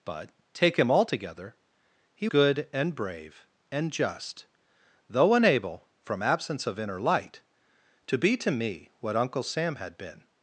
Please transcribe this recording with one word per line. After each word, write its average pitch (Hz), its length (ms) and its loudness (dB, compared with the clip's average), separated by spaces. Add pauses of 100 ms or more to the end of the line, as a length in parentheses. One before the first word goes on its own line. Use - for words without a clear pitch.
But, 82 280 -10 (220)
take 175 240 4
him 123 120 4
altogether, 107 680 0 (560)
he 214 160 -4
good 143 480 4
and 147 220 -2
brave 85 520 -8 (240)
and 151 200 -2
just, - 560 -6 (640)
though 151 260 4
unable, 135 520 2 (140)
from 98 220 -4
absence 143 420 -2
of 98 140 -4
inner 98 220 -6
light, 127 420 -2 (640)
to 135 100 0
be 214 200 2
to 226 140 -2
me 113 480 -4
what 107 180 -2
Uncle 127 260 0
Sam 160 340 -4
had 90 200 -12
been. 85 280 -14 (180)